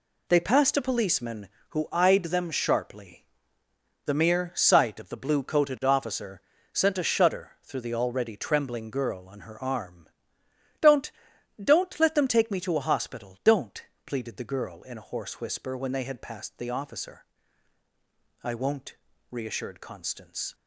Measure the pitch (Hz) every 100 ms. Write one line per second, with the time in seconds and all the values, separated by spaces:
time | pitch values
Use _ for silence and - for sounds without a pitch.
0 | _ _ _ 175 175 254 277 285 254 240
1 | 202 - 117 113 98 _ _ 156 151 170
2 | 180 196 165 180 175 - - 120 90 104
3 | 95 - _ _ _ _ _ _ _ _
4 | - 143 165 175 175 - - 170 120 -
5 | 104 117 135 147 127 151 139 127 131 139
6 | 117 - 98 98 _ _ _ - 196 190
7 | - - 175 98 - _ - 131 117 117
8 | 123 123 117 104 - 151 135 120 110 131
9 | 131 92 92 101 110 110 131 131 90 87
10 | 80 _ _ _ _ _ _ _ 302 294
11 | - _ _ _ _ - 202 320 370 -
12 | 320 311 269 226 226 190 185 156 135 139
13 | - 120 98 95 - 214 113 - - _
14 | - 139 117 107 117 135 107 87 120 113
15 | - 120 98 - 113 - 131 131 131 135
16 | 127 127 - 107 - _ 120 123 143 101
17 | - - _ _ _ _ _ _ _ _
18 | _ _ _ _ 123 117 131 143 - _
19 | _ _ _ 123 110 - 107 92 - 101
20 | 87 - 87 - - -